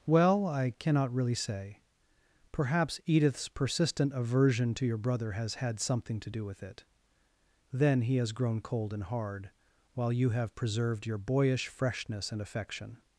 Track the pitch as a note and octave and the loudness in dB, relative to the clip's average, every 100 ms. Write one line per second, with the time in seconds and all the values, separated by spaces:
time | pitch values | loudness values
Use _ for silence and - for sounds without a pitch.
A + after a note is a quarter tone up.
0 | - D#3+ F3+ G3+ G3 C#3 B2+ - D#3+ C#3+ | 6 6 6 4 0 0 -2 -2 2 2
1 | C3+ B2 A#2+ A#2+ - G2 G2 G#2 _ _ | 2 0 0 0 -2 -6 -8 -16 _ _
2 | _ _ _ _ _ - C3 E3+ D#3 - | _ _ _ _ _ -4 0 0 0 -2
3 | - D#3+ D3 - - - C3+ - E3 - | 2 4 4 2 -10 -4 -2 0 0 2
4 | C#3 C3+ A#2 B2+ C#3 A#2 A#2+ A2 B2+ A2+ | 0 0 0 4 4 4 0 0 -2 -2
5 | A#2 B2 A2 G2+ A2+ - B2 A2 - E3 | -2 -2 -4 -4 -6 -4 -6 -4 -2 -2
6 | - A2 G#2 A2 G2+ G2 F#2+ - _ _ | -2 -8 -6 -8 -8 -10 -14 -16 _ _
7 | _ _ _ _ _ _ _ B2+ D3 C3 | _ _ _ _ _ _ _ 2 4 4
8 | A#2 C3 A#2 A2 B2 A2+ - A#2+ G#2+ G#2 | 4 2 0 0 0 0 -2 -4 -2 -6
9 | F#2 A#2+ G#2+ G2 G2 _ _ _ _ - | -4 -4 -4 -8 -12 _ _ _ _ -4
10 | A#2+ B2 B2+ A2+ A2+ - A#2 G#2+ A#2 A2 | 0 2 2 2 -2 -4 -2 0 0 -2
11 | A2 G#2+ G2 C3 C3+ B2+ - - B2+ - | -4 -4 0 2 2 2 -4 -2 -2 -2
12 | - G#2+ - A2 G2+ A2+ G2 - G#2+ A2+ | -8 -6 -6 -6 -6 -8 -8 -10 -12 -16
13 | _ | _